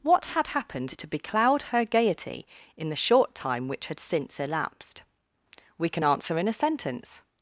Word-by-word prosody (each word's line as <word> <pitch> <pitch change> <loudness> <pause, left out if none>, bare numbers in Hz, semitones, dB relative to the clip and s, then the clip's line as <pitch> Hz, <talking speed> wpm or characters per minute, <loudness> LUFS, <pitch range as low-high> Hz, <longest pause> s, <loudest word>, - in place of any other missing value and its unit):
What 355 +4 +5
had 315 -2 0
happened 140 - -4
to - - -7
becloud 220 - +2
her 235 0 +4
gaiety 225 -7 0 0.3
in 155 0 -5
the 155 - -4
short 245 - +5
time 125 -1 -3
which 135 - -5
had - - -8
since - - -2
elapsed? - - -5 0.7
We 170 0 0
can 160 -1 -2
answer 145 +3 +2
in 185 +6 +1
a 225 - +1
sentence. 300 +5 -2
200 Hz, 170 wpm, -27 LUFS, 150-250 Hz, 0.7 s, What